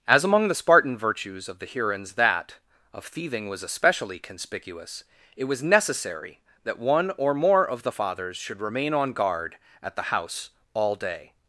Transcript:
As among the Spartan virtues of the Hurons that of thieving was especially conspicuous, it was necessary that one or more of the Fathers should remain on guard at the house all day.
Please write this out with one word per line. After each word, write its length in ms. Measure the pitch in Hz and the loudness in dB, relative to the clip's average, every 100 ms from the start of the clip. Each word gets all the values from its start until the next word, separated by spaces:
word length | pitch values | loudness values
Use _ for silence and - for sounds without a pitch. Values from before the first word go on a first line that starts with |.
| - | 6
As 160 | 139 | 4
among 240 | 185 208 214 | 6 4 4
the 80 | |
Spartan 420 | 170 - 165 139 120 | 0 6 6 6 -2
virtues 500 | 110 107 101 95 92 | -2 -2 -8 -10 -12
of 120 | 92 | -12
the 60 | |
Hurons 480 | 95 131 110 98 98 | -8 -2 -2 -2 -6
that 420 | - 117 87 - - _ _ _ | 2 4 2 -4 -20 _ _ _
of 120 | - | -18
thieving 420 | - - 165 117 104 | -12 -10 -6 -6 -6
was 160 | 98 | -8
especially 560 | 92 - 170 180 104 90 | -8 2 2 2 -6 -10
conspicuous, 840 | - 92 - 95 - 85 82 - _ _ _ - | -12 -14 -10 -10 -10 -14 -12 -16 _ _ _ -8
it 80 | |
was 180 | 131 131 | -4 -2
necessary 800 | 151 208 202 131 98 80 92 - _ _ | 4 4 4 -4 -6 -8 -12 -16 _ _
that 160 | 117 - | -8 -4
one 320 | 120 151 185 | 2 2 2
or 220 | - 139 | 0 0
more 340 | 143 175 196 185 | 2 4 4 4
of 160 | 120 | -2
the 80 | 120 | -4
Fathers 460 | - 101 92 90 90 | -2 -4 -4 -8 -8
should 260 | - 101 | -12 -6
remain 320 | 107 120 147 | -4 -4 -2
on 200 | 151 135 | 0 -2
guard 440 | 117 98 85 85 - _ _ | 0 -2 -2 -8 -12 _ _
at 140 | 98 - | -8 -8
the 80 | |
house 460 | - 107 85 - - _ _ | -2 -2 -2 -12 -12 _ _
all 220 | 110 107 104 | -2 -2 -2
day. 380 | 95 82 69 _ | -4 -6 -12 _